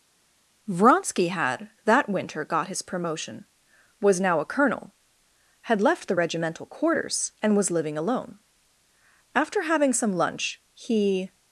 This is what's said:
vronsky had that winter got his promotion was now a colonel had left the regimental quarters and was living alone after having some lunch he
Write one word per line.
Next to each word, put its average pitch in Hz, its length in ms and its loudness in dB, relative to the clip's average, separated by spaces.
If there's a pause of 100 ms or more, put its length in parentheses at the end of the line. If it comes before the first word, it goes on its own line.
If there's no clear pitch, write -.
(680)
vronsky 208 600 4
had 160 400 -4 (160)
that 254 220 4
winter 156 360 -6
got 165 240 -2
his 185 140 -8
promotion 165 640 -8 (540)
was 196 200 4
now 180 200 2
a 156 60 -4
colonel - 460 -2 (720)
had 220 180 0
left 294 280 2
the 196 80 0
regimental 165 520 -2
quarters - 680 -2 (100)
and 214 140 2
was 196 160 2
living 156 260 -2
alone 170 420 -4 (960)
after 311 280 0
having 302 300 2
some 214 200 0
lunch - 480 -2 (120)
he 196 580 -2 (200)